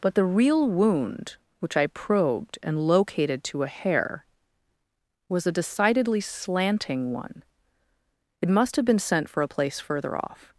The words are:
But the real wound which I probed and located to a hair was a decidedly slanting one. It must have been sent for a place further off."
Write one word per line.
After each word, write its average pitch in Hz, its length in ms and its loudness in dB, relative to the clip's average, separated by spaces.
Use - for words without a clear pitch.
But 190 140 -2
the 196 100 4
real 269 420 4
wound 175 680 0
which - 180 -4
I 147 80 4
probed 156 760 -2
and 156 240 -2
located 160 580 2
to - 160 -4
a 139 60 0
hair - 580 -2
was 180 160 0
a 180 60 2
decidedly 220 680 2
slanting 185 920 -2
one. - 300 -10
It 175 80 0
must 214 260 4
have 277 100 2
been 226 140 4
sent 160 300 0
for 151 140 -2
a 143 40 0
place 139 320 -4
further - 380 -6
off." - 320 -10